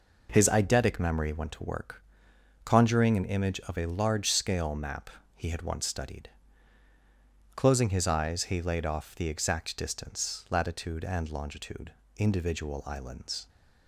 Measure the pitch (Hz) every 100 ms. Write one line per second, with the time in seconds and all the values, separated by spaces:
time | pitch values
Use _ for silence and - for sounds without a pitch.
0 | _ _ - 107 101 110 95 120 113 -
1 | 85 80 76 78 73 - - 82 - -
2 | - _ - _ _ _ - 113 117 117
3 | 113 107 92 98 98 92 - 87 85 90
4 | 110 110 95 - - 90 78 76 73 69
5 | - - _ _ 85 82 85 80 - -
6 | - 98 - - _ _ _ _ _ _
7 | _ _ _ _ _ - 131 127 113 95
8 | 87 78 78 85 - 90 87 85 78 78
9 | - - 82 76 - 80 - - 80 -
10 | - - - - - 87 85 82 90 80
11 | 90 92 78 73 73 - - - - -
12 | _ - 107 95 85 82 76 71 - 73
13 | 64 65 - - - _ _ _